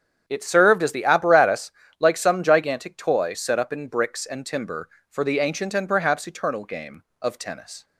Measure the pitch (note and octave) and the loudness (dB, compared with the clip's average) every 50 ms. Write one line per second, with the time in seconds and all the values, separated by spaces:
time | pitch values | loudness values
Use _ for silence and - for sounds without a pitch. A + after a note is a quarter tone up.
0 | _ _ _ _ _ _ C3+ C#3 - - - F3 F3+ G3+ A3 F#3 E3 C#3+ - C3 | _ _ _ _ _ _ -10 -8 -8 2 4 6 6 6 4 4 0 -4 -4 -2
1 | - C#3 D#3 E3+ E3+ E3+ E3+ D#3 C3 G2 G#2 - - - _ _ _ _ _ _ | 2 2 2 2 6 6 6 6 6 4 2 -2 -4 -18 _ _ _ _ _ _
2 | D#3 D#3+ E3 - - F#3 F3+ F#3 E3 D#3+ D#3 E3 D3+ C#3+ C3+ B2 - C#3+ _ - | 2 2 2 2 0 0 0 2 4 4 4 4 4 -2 -6 -6 -8 -16 _ -6
3 | - E3 C#3+ G#2+ F2 E2+ G2 - - - A#2+ A2+ B2 - D3 D3 D3 C3 A#2+ A#2+ | -2 0 0 0 0 -2 -4 -8 -4 -2 -2 -2 -2 -4 -6 -10 -10 -6 -2 -2
4 | A#2 - - - - - C3+ C3 C3+ - - C#3 A#2 - E2 D#2+ E2 _ _ _ | -2 -2 -4 -12 -10 -10 -10 -12 -10 -8 -8 -8 -6 -8 -10 -12 -12 _ _ _
5 | _ _ _ - C#3+ C#3 C#3 C#3+ D3 C#3+ E3 - G3 F#3+ G#3 G3+ F#3+ F3+ G3 G3 | _ _ _ -4 -2 0 0 0 0 -2 -2 -6 -6 -4 -4 -4 -2 0 -2 0
6 | E3 D3+ D3+ - - F3 E3 - - D#3+ B2+ G#2+ G2+ - F#2+ E2 D2+ C#2+ C#2+ E2 | 2 0 -2 -2 -4 -16 _ -6 -6 -4 -4 -6 -8 -10 -10 -10 -10 -14 -18 -20
7 | _ _ _ _ - B2 - _ - G#2 E2 B1+ A#1+ - - - _ _ _ | _ _ _ _ -6 -6 -6 _ -12 -12 -12 -14 -16 -20 -20 -20 _ _ _